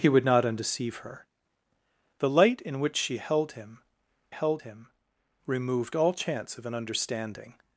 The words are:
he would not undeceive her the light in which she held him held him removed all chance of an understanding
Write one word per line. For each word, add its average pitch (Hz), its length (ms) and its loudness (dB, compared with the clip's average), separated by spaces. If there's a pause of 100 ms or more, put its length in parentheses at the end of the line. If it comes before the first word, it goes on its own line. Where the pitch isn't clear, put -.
he 160 80 6
would 131 160 6
not 123 220 6
undeceive 113 480 -4 (100)
her 117 220 -16 (920)
the 139 80 2
light 196 320 6
in 139 180 -6
which 147 180 0
she - 200 -2
held 156 340 -2
him 110 300 -16 (480)
held 156 340 -2
him 113 300 -18 (560)
removed 127 500 -2
all 165 160 4
chance - 460 -6
of 117 80 -12
an 120 80 -6
understanding 113 800 -6 (220)